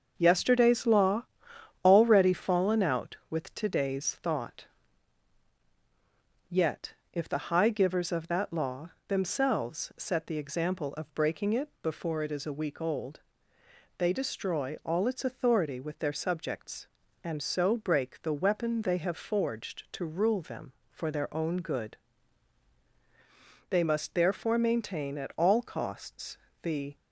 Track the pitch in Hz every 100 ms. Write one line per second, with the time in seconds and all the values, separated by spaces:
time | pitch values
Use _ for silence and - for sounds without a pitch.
0 | _ _ 170 180 - 247 240 240 226 214
1 | 190 208 - _ - - - _ 185 196
2 | 233 208 185 180 - 180 190 220 175 127
3 | - - _ 160 - - 214 165 139 135
4 | - - 175 147 117 - - _ _ _
5 | _ _ _ _ _ _ _ _ _ _
6 | _ _ _ _ _ 180 160 - - -
7 | _ 175 160 143 - 170 214 214 185 180
8 | 170 170 160 175 202 165 135 127 170 _
9 | _ 196 185 - 269 175 120 - - -
10 | - 170 - 156 143 175 170 180 143 151
11 | 147 - 151 160 202 226 294 _ 160 -
12 | 170 160 151 147 156 143 156 - 165 139
13 | 120 - _ _ _ _ _ - _ -
14 | 175 180 269 - 190 160 131 156 - 170
15 | 220 254 254 - 240 226 147 127 147 -
16 | 151 147 - 165 - 104 - - - _
17 | _ _ 175 151 - - 180 233 196 151
18 | 127 - 156 147 190 214 233 233 196 180
19 | 175 165 - 208 160 113 - - - -
20 | 165 160 226 208 160 113 113 _ _ -
21 | 160 147 143 160 160 180 165 131 110 -
22 | _ _ _ _ _ _ _ _ _ _
23 | _ _ _ _ - - _ 180 165 151
24 | - 185 170 - 226 233 233 233 - 170
25 | 143 143 139 - 175 233 - - 113 101
26 | - - - - _ _ 170 151 139 -
27 | _